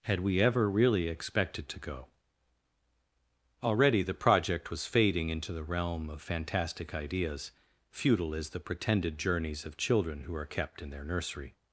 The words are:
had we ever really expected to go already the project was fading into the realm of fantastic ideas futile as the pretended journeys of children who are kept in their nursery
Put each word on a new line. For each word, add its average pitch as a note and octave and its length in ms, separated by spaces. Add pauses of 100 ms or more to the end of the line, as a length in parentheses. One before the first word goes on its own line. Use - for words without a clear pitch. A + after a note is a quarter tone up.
had G2 160
we F#2 220
ever A2+ 280
really G2+ 380
expected E2 600
to - 100
go C2+ 280 (1500)
already A#2 400
the F2+ 140
project F#2 580
was - 160
fading F2 420
into D#2+ 220
the D#2+ 140
realm E2+ 440
of D2+ 120
fantastic E2+ 720
ideas D#2 560 (400)
futile F2+ 440
as D#2+ 160
the F2 100
pretended E2+ 580
journeys D#2+ 460
of D#2 120
children E2 460
who E2 120
are D#2 100
kept - 360
in D2 100
their C#2+ 120
nursery D2 520 (180)